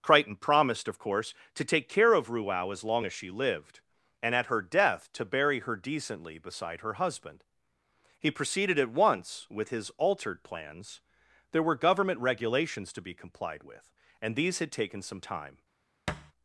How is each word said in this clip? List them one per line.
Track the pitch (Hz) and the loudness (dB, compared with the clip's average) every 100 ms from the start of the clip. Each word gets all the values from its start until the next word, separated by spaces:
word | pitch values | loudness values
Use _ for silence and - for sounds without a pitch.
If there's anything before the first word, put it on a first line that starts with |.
Crichton | - 151 151 | 8 6 6
promised, | 104 - 147 139 110 - | -4 4 6 6 2 -6
of | - | -6
course, | 113 101 113 - - | -2 -2 -2 -14 -16
to | - | -8
take | 131 160 - | 0 0 0
care | 196 233 | 4 6
of | 196 117 | 6 2
Ruau | 117 101 90 92 | -4 -2 -2 -2
as | 98 | -6
long | 110 117 | -2 0
as | 101 | 0
she | - 92 | -8 -10
lived, | 101 131 90 - - _ _ _ _ | -2 0 0 -6 -12 _ _ _ _
and | 117 | 0
at | 123 117 | 0 2
her | 113 | -2
death | 90 175 190 92 - | 2 4 4 2 -8
to | - 107 | -10 -4
bury | 135 143 131 | 2 2 0
her | 131 107 | -4 -6
decently | 117 151 - 101 82 80 | -6 -6 -6 -10 -10 -14
beside | 87 - 85 85 | -14 -10 -8 -6
her | 110 | -8
husband. | 107 180 131 - 78 _ _ _ _ _ _ _ _ | -2 -4 -4 -16 -18 _ _ _ _ _ _ _ _
He | 151 | -2
proceeded | - 143 190 196 151 | -2 -4 0 2 2
at | 123 | 2
once | 131 208 104 90 - - | 4 4 4 -4 -14 -10
with | 104 107 | -6 -4
his | 117 101 | -4 -6
altered | - 165 196 107 87 | 0 0 0 -4 -8
plans. | - 85 76 80 98 - _ _ _ _ _ | -10 -12 -12 -14 -18 -20 _ _ _ _ _
There | 160 | 0
were | 160 143 | 2 4
government | 160 185 190 170 | 4 4 2 2
regulations | 127 117 117 127 160 - 92 | 0 2 2 2 0 -6 -10
to | - | -10
be | 90 | -12
complied | 85 90 - 87 78 | -14 -16 -8 -8 -8
with | - 55 _ _ _ _ | -16 -20 _ _ _ _
and | 110 113 | -4 0
these | 175 180 | 0 0
had | 160 | -4
taken | - 107 101 | -2 -4 -4
some | - 95 | -10 -12
time. | - 87 71 67 _ _ _ _ - - - _ | -8 -8 -10 -18 _ _ _ _ -8 -8 -14 _